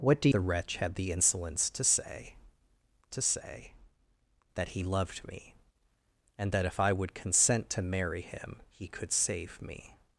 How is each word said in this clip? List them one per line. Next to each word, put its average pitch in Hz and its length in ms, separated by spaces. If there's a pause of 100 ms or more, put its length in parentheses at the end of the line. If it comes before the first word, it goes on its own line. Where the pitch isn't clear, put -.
What 139 180
do 147 100
the 110 100
wretch 90 380
had 87 180
the 95 160
insolence 85 580
to - 140
say - 500 (720)
to - 140
say? - 500 (840)
That 90 140
he 95 140
loved 95 420
me, - 300 (840)
and 101 140
that 95 140
if 90 160
I 101 100
would 95 220
consent - 580
to - 140
marry 90 380
him - 500
he 92 160
could - 240
save - 500
me. - 380 (180)